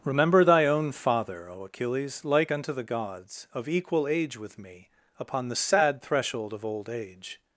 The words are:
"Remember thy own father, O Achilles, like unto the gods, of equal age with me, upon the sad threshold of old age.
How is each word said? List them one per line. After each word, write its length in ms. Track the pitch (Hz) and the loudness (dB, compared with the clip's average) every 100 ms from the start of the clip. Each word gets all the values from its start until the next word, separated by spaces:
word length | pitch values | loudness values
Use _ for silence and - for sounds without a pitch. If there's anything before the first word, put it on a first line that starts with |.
"Remember 400 | 147 139 160 185 | 0 2 6 6
thy 220 | 170 165 | 8 6
own 260 | 147 151 151 | 4 2 -2
father, 540 | 131 131 117 101 87 87 | -2 0 0 -2 -10 -12
O 160 | 92 | -12
Achilles, 600 | 95 - 120 127 139 - | -14 -6 -4 -4 -6 -8
like 260 | 151 147 160 | 0 2 2
unto 220 | 147 143 | -4 -4
the 120 | 131 | -6
gods, 640 | 117 117 104 92 95 - - | -4 -4 -4 -10 -14 -18 -10
of 140 | - 123 | -8 -2
equal 400 | 175 175 165 143 | -2 0 0 2
age 300 | 160 156 110 | 0 -2 -6
with 200 | 107 - | -12 -12
me, 300 | 95 90 92 _ _ _ | -18 -18 _ _ _ _
upon 300 | 123 135 123 | -6 -4 -4
the 80 | 117 | -4
sad 460 | - 190 151 131 | 2 4 4 2
threshold 520 | - 147 - 120 107 | 0 0 0 -6 -6
of 100 | 104 | -6
old 240 | 110 107 101 | -4 -6 -6
age. 520 | 117 101 92 92 - _ | -8 -8 -14 -16 -18 _